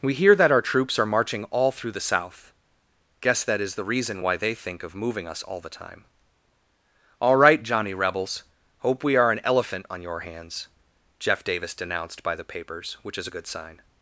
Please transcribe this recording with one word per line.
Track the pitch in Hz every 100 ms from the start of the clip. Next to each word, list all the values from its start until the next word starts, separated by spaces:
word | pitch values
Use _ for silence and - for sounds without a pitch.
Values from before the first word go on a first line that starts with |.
We | 135
hear | 135 196
that | 190 165
our | 131
troops | - 127 131 -
are |
marching | 107 107 120 107
all | 110 123 131
through | - 117
the | 98
South | - 92 90 - - _ _ _ _ _ _ _
Guess | 127 120
that | - 104
is | 101
the | -
reason | 98 123 117 98
why | 90 90
they | 107
think | 113 - 87
of | 85 90
moving | 117 107 85
us | 80
all | - 92
the | 82
time | - 90 87 _ _ _ _ _ _ _ _ _ _ _ _
All | 123 131
right, | 147 160
Johnny | 113 113 101
Rebels, | 95 95 95 95 - - _ _ _
hope | 123 131
we | 147 127
are | 120
an | 110
elephant | - 127 117 92 -
on | 90
your | 87 85
hands. | 87 82 85 - - _ _ _ _ _
Jeff | - 101
Davis | - 87 87
denounced | - 87 87 85 -
by | 85
the | 82 82
papers, | 87 82 82 - -
which | 104 98
is | 90
a |
good | 90 80
sign. | 87 80 82 _ _